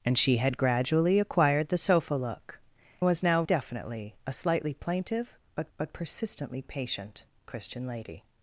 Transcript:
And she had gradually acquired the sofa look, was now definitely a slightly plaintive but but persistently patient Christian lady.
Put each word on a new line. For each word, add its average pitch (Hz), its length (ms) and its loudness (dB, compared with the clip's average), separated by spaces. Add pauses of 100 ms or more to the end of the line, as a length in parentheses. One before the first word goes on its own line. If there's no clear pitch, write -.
And 123 120 2
she 127 200 4
had 131 200 0
gradually 160 600 2
acquired 151 500 2
the 180 80 2
sofa 165 380 4
look, 123 440 -6 (460)
was 180 180 2
now 170 200 4
definitely 117 760 -4 (100)
a 135 60 -2
slightly 160 420 0
plaintive 185 640 -4 (160)
but - 220 -6
but - 180 -6
persistently - 680 -4
patient 120 640 -6 (200)
Christian 120 400 -6
lady. 113 380 -10 (200)